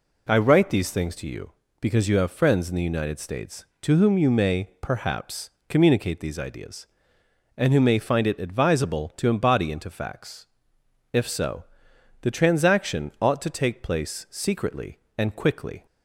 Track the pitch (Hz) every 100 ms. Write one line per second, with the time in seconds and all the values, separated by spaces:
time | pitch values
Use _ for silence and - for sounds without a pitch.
0 | _ _ - 110 110 160 196 101 90 98
1 | 87 - 80 57 - _ _ _ 110 117
2 | 101 101 90 - 160 95 85 90 87 82
3 | 76 76 - 69 52 - _ _ - 156
4 | 208 190 143 120 98 92 98 _ - 123
5 | - 60 - - - _ _ 151 165 120
6 | 90 82 78 76 65 62 - - - _
7 | _ _ _ _ _ - 127 139 127 110
8 | - 117 107 101 87 98 151 151 92 80
9 | 76 - 123 113 123 123 80 76 - -
10 | 80 - - - _ _ _ _ _ _
11 | _ 120 - - 73 50 - _ _ _
12 | _ _ 123 - 165 165 170 196 - 85
13 | 73 _ 117 139 165 - 131 113 - 82
14 | 76 - - - - 202 85 - - -
15 | _ - 107 - - - - - _ _